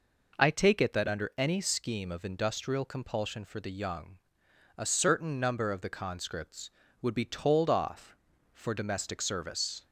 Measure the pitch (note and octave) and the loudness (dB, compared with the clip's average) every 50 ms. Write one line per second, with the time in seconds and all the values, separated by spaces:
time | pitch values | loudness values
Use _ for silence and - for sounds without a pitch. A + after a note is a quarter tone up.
0 | _ _ _ _ _ _ _ - C3+ D3+ - - - A#2+ A2 - C3 A#2 - G#2+ | _ _ _ _ _ _ _ 4 4 4 4 6 6 6 6 6 2 2 4 2
1 | G#2 G#2 G#2 G2+ G#2 - _ - C3 D3 F3 G3 F#3 - - - - B2 A2+ G#2 | 2 2 0 -2 -2 -4 _ 0 0 2 0 0 0 -2 -2 -2 -2 -2 -4 -2
2 | F#2+ F2+ F2 E2+ - G2 F#2+ - A2 A2 - - - C3 C3 C3+ C3+ _ - C3+ | -2 -4 -6 -4 -4 -6 -2 0 0 0 0 -2 -2 -2 0 0 -2 _ -6 -8
3 | A#2 - - A2 G#2+ - - A2+ G2+ - - A2 F#2+ G2 F#2+ F#2+ G2+ F#2+ E2+ D#2+ | -6 -2 -2 -2 -2 -2 -4 -8 -10 -8 -10 -8 -6 -6 -4 -4 -4 -4 -4 -6
4 | D#2+ F2 F#2+ - _ _ _ _ _ _ _ _ _ _ _ - A2 - - - | -8 -14 -18 -20 _ _ _ _ _ _ _ _ _ _ _ -6 -2 0 2 4
5 | - - E3 - E3 D#3+ C#3+ B2+ B2+ B2+ B2 A2+ A2+ G#2 G2 F#2 - G2+ - - | 4 4 4 4 0 -4 -2 0 0 0 2 2 0 0 0 -2 -4 -8 -6 -6
6 | G2+ F#2 F2+ F2+ - - - E2+ D#2 _ - - - - _ _ _ _ _ _ | -6 -6 -6 -6 -6 -6 -6 -6 -8 _ -12 -14 -14 -16 _ _ _ _ _ _
7 | - B2 G#2+ A#2+ A#2 - - - - D3 D3+ D#3 E3 D#3 B2+ F#2+ D#2 - - - | -4 -2 0 0 -2 -2 -6 0 4 6 6 6 6 4 4 2 2 -2 -6 -12
8 | - - - _ _ _ _ _ _ _ _ - - A#2 A2 G#2 G#2 G#2 G2+ F#2+ | -18 -20 -20 _ _ _ _ _ _ _ _ -8 -4 -4 -4 -2 -2 -2 -2 -2
9 | - - G2 - - - G#2+ F2+ D#2 - - - - - - - _ _ | -4 -6 -6 -4 -4 -2 -2 -2 -4 -6 -4 -4 -4 -4 -4 -10 _ _